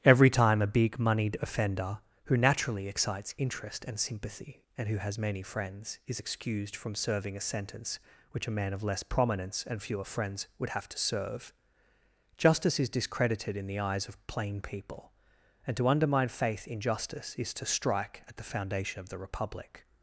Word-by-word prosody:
Every 130 Hz, 0 st, +12 dB
time 110 Hz, -4 st, +6 dB
a -, -, +3 dB
big 115 Hz, +2 st, +3 dB
moneyed 110 Hz, -3 st, +2 dB
offender, 100 Hz, -2 st, -1 dB, 0.2 s
who 130 Hz, -, +3 dB
naturally 120 Hz, -6 st, +4 dB
excites 100 Hz, 0 st, -1 dB
interest 125 Hz, -6 st, -4 dB
and 115 Hz, -4 st, -7 dB
sympathy, 110 Hz, +3 st, -4 dB
and 120 Hz, -4 st, -4 dB
who 110 Hz, -, 0 dB
has 105 Hz, +2 st, -4 dB
many 105 Hz, -3 st, -2 dB
friends, 100 Hz, +1 st, -6 dB
is -, -, -4 dB
excused 105 Hz, -3 st, -4 dB
from 110 Hz, -3 st, -7 dB
serving 100 Hz, -2 st, -1 dB
a 100 Hz, -, -8 dB
sentence 110 Hz, +2 st, -4 dB, 0.3 s
which -, -, -4 dB
a 110 Hz, -, -2 dB
man 100 Hz, -1 st, -1 dB
of 100 Hz, -, -6 dB
less 100 Hz, -4 st, -1 dB
prominence 105 Hz, -1 st, 0 dB
and 110 Hz, -5 st, -5 dB
fewer 100 Hz, -1 st, -4 dB
friends 100 Hz, -4 st, -4 dB
would -, -, -3 dB
have -, -, -4 dB
to -, -, -8 dB
serve, -, -, -1 dB, 0.9 s
justice 160 Hz, 0 st, +6 dB
is 135 Hz, -4 st, +2 dB
discredited 115 Hz, -4 st, 0 dB
in 100 Hz, -1 st, -5 dB
the 100 Hz, +1 st, -3 dB
eyes 100 Hz, 0 st, -1 dB
of 100 Hz, 0 st, -16 dB
plain 100 Hz, -3 st, -4 dB
people 100 Hz, 0 st, -11 dB, 0.6 s
and -, -, -1 dB
to 125 Hz, 0 st, +3 dB
undermine 140 Hz, -3 st, +5 dB
faith 110 Hz, -4 st, -2 dB
in 115 Hz, -, -7 dB
justice 110 Hz, 0 st, -3 dB
is -, -, -3 dB
to -, -, -7 dB
strike -, -, 0 dB
at -, -, -18 dB
the -, -, -11 dB
foundation 95 Hz, 0 st, -3 dB
of 95 Hz, -, -15 dB
the 95 Hz, -, -8 dB
Republic. 95 Hz, +1 st, -8 dB
105 Hz, 180 wpm, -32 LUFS, 100-120 Hz, 0.9 s, Every